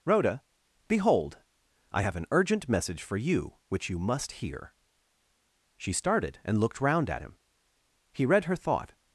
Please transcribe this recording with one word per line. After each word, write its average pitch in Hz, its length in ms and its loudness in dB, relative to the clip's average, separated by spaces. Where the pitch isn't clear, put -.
Rhoda, 143 360 2
behold, 180 520 2
I - 100 0
have 98 180 0
an 82 140 -4
urgent 185 380 2
message 90 340 0
for 101 140 -6
you, 123 380 -2
which - 200 -2
you 90 100 -4
must 117 340 -2
hear!" - 420 -10
She - 160 -6
started 175 520 -2
and 107 140 2
looked 113 220 0
round 156 280 2
at - 140 -4
him. - 180 -14
He 135 140 0
read 185 200 4
her 180 100 0
thought. - 380 -4